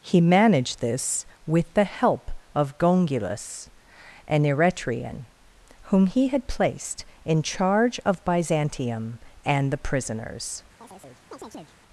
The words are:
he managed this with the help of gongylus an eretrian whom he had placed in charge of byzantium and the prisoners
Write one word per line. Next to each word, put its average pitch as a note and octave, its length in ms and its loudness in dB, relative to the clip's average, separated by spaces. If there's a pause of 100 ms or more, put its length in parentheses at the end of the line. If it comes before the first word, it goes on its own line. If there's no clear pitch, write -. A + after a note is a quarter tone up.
he - 180 4
managed F3 640 4
this - 440 -4 (200)
with E3 300 0
the G#3 80 4
help - 480 0 (240)
of C#3+ 240 -2
gongylus C#3+ 880 0 (580)
an D3+ 160 2
eretrian C#3 840 0 (560)
whom F#3+ 240 4
he B3+ 220 0
had C4 180 -2
placed - 580 -4 (180)
in D#3+ 200 0
charge G#3 600 0
of F#3+ 220 -2
byzantium C#3+ 920 -2 (260)
and C#3 260 0
the C#3+ 60 -2
prisoners - 880 -6 (1300)